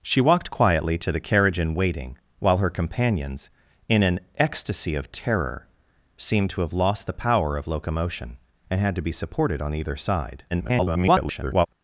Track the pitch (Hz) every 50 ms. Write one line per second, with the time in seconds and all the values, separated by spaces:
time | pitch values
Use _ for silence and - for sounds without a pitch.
0 | _ - - 131 123 143 170 175 - - - - 120 98 85 78 85 82 82 85
1 | - 95 80 80 - - 107 101 98 98 82 87 82 80 80 82 95 92 76 76
2 | 64 62 62 - _ _ _ _ - 95 92 95 101 87 - - 85 80 - -
3 | 123 120 107 80 69 71 67 67 - - _ _ _ _ _ _ _ - 113 107
4 | 101 92 87 87 - _ _ - 147 156 - - - - 98 - - 85 76 71
5 | 67 - - - - 123 113 95 76 64 60 - - _ _ _ _ _ _ _
6 | _ _ _ - - - 110 104 98 95 - - 87 80 85 90 90 95 107 -
7 | - - - - - 120 120 107 80 73 73 73 69 78 80 78 - 82 78 82
8 | 85 87 - - 64 64 64 - _ _ _ _ _ _ 95 95 101 101 90 87
9 | 76 85 80 - - - - - 156 135 82 69 73 73 76 78 78 76 71 -
10 | - 107 98 85 65 - - - - _ 87 87 - - 127 120 92 92 80 90
11 | 90 - 175 - - 73 - - - 69 78 92 87 _ _ _